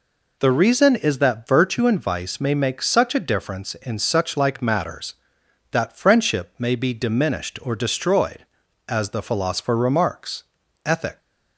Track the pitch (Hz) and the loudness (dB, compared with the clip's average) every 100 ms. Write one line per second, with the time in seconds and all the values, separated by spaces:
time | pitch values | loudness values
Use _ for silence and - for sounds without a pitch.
0 | _ _ _ _ 135 127 208 247 285 240 | _ _ _ _ 2 4 2 6 4 4
1 | 151 135 135 113 - 135 185 - 240 196 | 0 2 2 0 2 2 4 2 0 0
2 | 107 90 90 - 139 147 135 131 - 233 | -2 -4 -6 -4 -2 0 0 -2 0 2
3 | 240 277 156 101 - 95 98 - 127 110 | 2 -2 0 -2 -2 -10 -10 -12 -8 -4
4 | - 165 170 - 139 135 117 104 80 - | 0 0 0 -2 -2 0 -2 -2 -2 -10
5 | - - _ _ _ _ _ 127 - - | -14 -14 _ _ _ _ _ -2 -2 0
6 | 185 233 - 98 85 _ 120 123 131 113 | 4 4 2 -4 -6 _ -4 -2 -2 -2
7 | 117 113 151 90 - - 131 107 117 - | -2 0 0 -2 -8 -10 -6 -4 -2 -2
8 | 175 190 101 - _ _ _ _ - 113 | 0 2 0 -6 _ _ _ _ -6 -4
9 | 98 110 - 107 92 90 - 117 123 147 | -4 -6 -4 -2 -2 -4 -2 0 2 2
10 | 170 - - - _ _ _ _ 151 165 | 0 -2 -12 -14 _ _ _ _ -4 -4
11 | - - _ _ _ | -4 -10 _ _ _